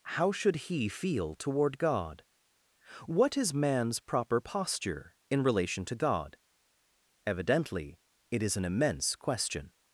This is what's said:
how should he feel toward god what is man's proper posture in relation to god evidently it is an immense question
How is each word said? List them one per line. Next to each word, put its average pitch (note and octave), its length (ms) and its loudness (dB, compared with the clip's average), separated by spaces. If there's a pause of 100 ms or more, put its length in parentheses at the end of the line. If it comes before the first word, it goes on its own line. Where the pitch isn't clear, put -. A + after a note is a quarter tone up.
how F3 280 2
should F#3 360 0
he C3+ 220 0
feel G2 440 -2
toward C#3 440 0
god F#2+ 460 -2 (800)
what A3+ 320 4
is G#3+ 160 0
man's C3+ 460 2
proper A#2+ 420 0
posture - 760 -4 (140)
in C3+ 140 2
relation G2 420 2
to B2 100 -6
god F#2+ 420 -2 (880)
evidently F#2 760 0 (320)
it A2+ 100 -2
is G#2 160 0
an F#2 80 0
immense F#2+ 500 0
question - 560 -4 (220)